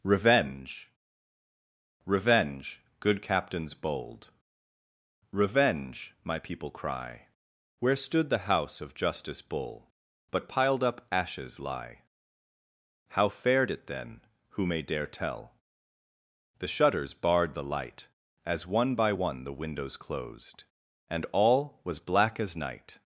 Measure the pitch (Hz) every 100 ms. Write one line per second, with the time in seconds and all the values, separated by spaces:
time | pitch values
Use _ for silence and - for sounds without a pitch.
0 | 95 98 110 120 71 67 67 - - _
1 | _ _ _ _ _ _ _ _ _ _
2 | - 98 104 117 76 67 - - _ _
3 | 104 101 - 95 - 87 78 - 80 69
4 | 58 57 - _ _ _ _ _ _ _
5 | _ _ _ 98 101 127 139 82 65 64
6 | - _ 85 80 - 82 73 - 76 64
7 | 62 58 _ _ _ _ _ _ 123 135
8 | - 160 156 113 104 90 76 - 76 -
9 | 90 80 - 71 - 76 62 55 _ _
10 | _ _ _ 92 - - 135 131 123 117
11 | _ 92 90 - 65 - 69 65 60 57
12 | _ _ _ _ _ _ _ _ _ _
13 | _ - 104 - 123 131 127 76 - 67
14 | 58 57 _ _ _ - 90 82 71 76
15 | 73 - 82 58 55 _ _ _ _ _
16 | _ _ _ _ _ _ 90 - 147 85
17 | 69 - 85 87 85 67 71 71 64 -
18 | - _ _ _ 82 85 87 107 127 117
19 | 110 95 90 65 65 69 80 73 67 -
20 | - 71 60 57 - - - _ _ _
21 | _ 82 - 95 110 131 147 _ 90 80
22 | - 95 110 110 101 82 69 57 - -
23 | _